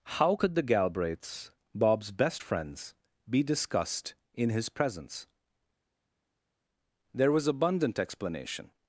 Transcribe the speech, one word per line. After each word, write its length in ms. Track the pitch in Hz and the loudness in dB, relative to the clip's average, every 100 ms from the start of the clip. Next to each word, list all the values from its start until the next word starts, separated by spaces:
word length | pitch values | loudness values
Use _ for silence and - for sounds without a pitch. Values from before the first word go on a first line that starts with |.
How 320 | - - 160 | -8 2 2
could 220 | 196 190 165 | 4 2 0
the 80 | |
Galbraiths, 880 | 131 107 92 90 85 82 - - - _ _ 107 | 2 2 2 0 -2 -4 -10 -14 -16 _ _ 2
Bob's 360 | 110 110 104 | 4 4 -2
best 320 | 98 147 - | -2 -2 -2
friends, 540 | - 90 76 73 - _ _ _ - | -4 -4 -4 -10 -16 _ _ _ -2
be 140 | 127 | 0
discussed 720 | 143 151 - 95 82 - - - _ | 0 -2 -2 -2 -2 -6 -10 -18 _
in 160 | - 117 | -4 0
his 180 | 110 113 | 0 -4
presence? 580 | - 143 90 67 - - _ _ _ _ _ _ _ _ _ _ _ _ _ _ _ _ _ _ | -2 -2 -2 -14 -16 -18 _ _ _ _ _ _ _ _ _ _ _ _ _ _ _ _ _ _
There 180 | 120 139 | 2 4
was 160 | 151 147 | 4 2
abundant 500 | 139 165 185 139 104 | 2 2 2 0 0
explanation 720 | 92 - 95 78 64 - - _ | -4 -4 -6 -6 -8 -12 -14 _